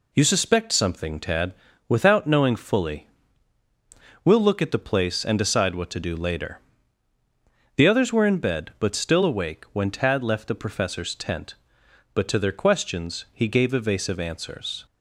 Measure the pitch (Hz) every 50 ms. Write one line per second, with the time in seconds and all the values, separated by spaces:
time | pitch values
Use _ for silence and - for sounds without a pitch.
0 | _ _ _ 139 147 - 202 170 - - 226 226 220 220 - - 107 92 85 -
1 | - 80 78 76 - - 82 80 87 92 - _ _ _ _ _ _ _ 117 113
2 | - 196 208 208 - 151 151 147 139 127 117 - - - - 104 87 78 76 73
3 | - _ _ _ _ _ _ _ _ _ _ _ _ _ _ _ _ _ - _
4 | - - - _ _ 160 208 233 208 208 196 - 165 135 - - - - - 95
5 | 90 90 87 - - 98 110 101 104 - - 113 98 92 87 87 85 - - 90
6 | 85 87 82 82 82 87 87 82 - 78 - - _ _ _ _ _ _ _ _
7 | _ _ _ _ _ _ _ _ _ _ _ _ _ _ _ - 139 185 220 254
8 | 254 226 226 226 214 208 196 170 - 98 85 78 76 - - _ 110 101 - -
9 | - - 156 175 202 175 123 98 87 78 80 _ - _ _ 104 98 101 98 -
10 | - 131 135 139 123 113 110 107 - - 113 - - 107 - - 98 87 - -
11 | 87 - - _ - - - 78 80 - - _ _ _ _ _ _ _ _ _
12 | _ _ _ - 98 - - 107 95 98 - - - 196 202 - - - - 87
13 | 82 85 - - - _ _ - 117 107 - 123 127 123 131 127 107 110 101 95
14 | - - 95 87 85 82 82 - - - - - - - - - - _ _ _